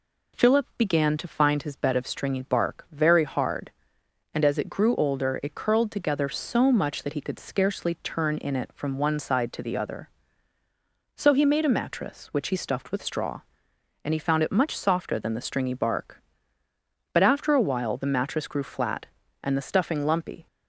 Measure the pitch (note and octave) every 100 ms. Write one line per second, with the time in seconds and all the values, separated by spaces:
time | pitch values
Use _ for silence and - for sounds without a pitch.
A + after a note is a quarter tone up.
0 | _ _ _ - B3 C#4 C4+ - G#3+ D#3+
1 | D3+ D3+ - - D3 D3 D3+ C#3 C3+ B2+
2 | - - C#3 C3 B2 B2 F#2 - _ C#3+
3 | E3 E3+ D3+ - B2+ - - _ _ _
4 | _ _ _ D#3+ D3 D3 F3 - A3 -
5 | D3 C3+ C3 C3+ D3 - - A3 A3+ G3
6 | D#3+ C#3+ C#3 - - A#3+ C4 A#3+ D3 -
7 | D3 D3 - B2 - - F#3+ - F3 E3
8 | - - D#3 D3+ C#3+ C3+ - - C#3 C3+
9 | D3 D3+ - B2+ A#2+ - A#2+ G#2+ G#2 -
10 | - _ _ _ _ _ _ _ _ _
11 | _ - D4 C4+ D4 D4 D4+ E3 - -
12 | B1 - - C#3+ - F#2 - B2+ - G3+
13 | - - F#2 - _ _ _ _ _ _
14 | D#3 D#3 - D#3+ D#3+ G3 D4+ - - F3+
15 | - A2+ A2+ A2 - C#3 B2+ B2+ A#2 G2
16 | - - _ _ _ _ _ _ _ _
17 | _ E3+ G3 C#4 - D4 E3+ B2+ A#2+ B2+
18 | C#3+ C3+ C3 D#3 - C#3+ C3+ - A#2 -
19 | - _ _ _ C#3 C3+ - F#3+ - D3+
20 | C#3+ E3 D3 - - _